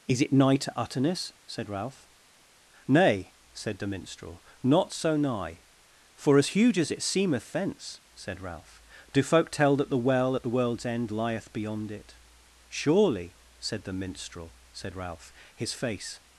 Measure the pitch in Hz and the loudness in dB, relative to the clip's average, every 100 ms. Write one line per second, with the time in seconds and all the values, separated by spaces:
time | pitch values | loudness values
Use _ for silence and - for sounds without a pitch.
0 | - 127 143 135 135 135 - - 117 135 | -2 0 4 6 6 4 0 -6 -4 -2
1 | 143 180 - _ - - 104 98 117 - | -2 -2 -8 _ -14 -10 -8 -6 -6 -10
2 | - _ _ _ _ _ _ - - 139 | -20 _ _ _ _ _ _ -16 2 6
3 | 185 101 92 _ _ - 117 101 101 95 | 6 4 -4 _ _ -10 -8 -6 -6 -6
4 | - - 90 85 - - 123 160 - - | -10 -14 -16 -16 -20 -4 2 2 2 -4
5 | 165 151 143 110 82 85 _ _ _ _ | -2 0 -2 -2 -8 -12 _ _ _ _
6 | _ - - 139 139 185 240 185 151 208 | _ -2 6 6 6 4 4 4 0 -2
7 | - 190 190 123 - 156 190 - - - | -2 0 2 0 -2 -4 -4 -6 -14 -18
8 | _ - - 92 92 80 - - - - | _ -16 -12 -10 -10 -12 -16 -20 -20 -20
9 | - 139 135 165 165 - 143 139 - 135 | -2 0 4 2 2 2 4 4 2 0
10 | 120 131 127 131 123 123 123 113 123 117 | 2 2 2 0 0 0 0 -2 -4 -4
11 | 117 107 117 113 - 117 107 107 107 104 | -4 -2 -2 -4 -8 -8 -6 -6 -8 -12
12 | - - - _ _ _ _ - 139 180 | -16 -20 -20 _ _ _ _ -4 2 4
13 | 202 101 87 - - - - 110 101 92 | 4 0 -6 -16 -20 -14 -10 -8 -6 -6
14 | 92 73 - 87 82 - - - 98 90 | -6 -10 -14 -14 -16 -18 -20 -14 -12 -10
15 | 90 82 - - - - 117 - 127 101 | -10 -12 -18 -20 -20 -10 -10 -6 -6 -6
16 | - - _ | -10 -16 _